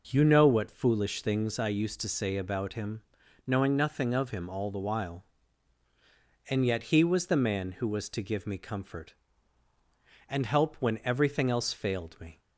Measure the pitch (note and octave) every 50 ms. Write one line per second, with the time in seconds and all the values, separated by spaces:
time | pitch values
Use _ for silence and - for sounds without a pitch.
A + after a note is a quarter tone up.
0 | _ - - C3+ D3+ D3+ D3+ D3+ D3+ C#3+ B2 A2 G#2 - - - - B2 A#2 G#2
1 | G#2 G2 - - - A2 G#2 G#2+ A2 A2 - - A2+ G#2+ G#2 G2+ G#2+ G#2 - -
2 | - G#2 - - G#2+ F#2+ F#2+ G2 F#2 F#2 G2+ F#2+ G2 G2 - A2+ G#2 G#2 G#2+ A2
3 | _ _ _ _ _ _ _ _ _ - B2+ C3 C3+ C#3 C#3 C#3 D3 D3+ - -
4 | C#3 A#2+ B2 C3 C3+ A#2+ G#2+ F#2+ F2 F2+ F#2 F#2+ G2+ G#2 G2 G2 F#2+ G2+ G#2+ A2
5 | G2+ E2+ F2 F2+ _ _ _ _ _ _ _ _ _ _ _ _ _ _ _ _
6 | _ _ _ _ _ _ _ _ _ - C3+ C3 C3 A#2+ A#2 A#2 - - E3 D#3
7 | E3 E3+ F3+ F3+ F3+ - F3+ D3 B2+ A2 G#2 G2 F#2 F#2 F2+ - B2 G#2+ G#2 G#2
8 | - - - A#2+ G2 G2 A2 G2+ - G#2+ G2+ F#2 - - A2 G2 F#2+ - - E2
9 | - - _ _ _ _ _ _ _ _ _ _ _ _ _ _ _ _ _ _
10 | _ _ - - - _ B2 C#3 C3 G#2+ C#3+ D3 D#3 D#3 - - C3+ A#2 A2 A2
11 | - B2+ B2 C3 D3 C#3 C#3+ - C3+ B2+ B2 A#2+ A#2+ - - - - G2+ F#2+ F#2
12 | E2 D#2+ - - E2 D#2+ D#2 _ _ _ _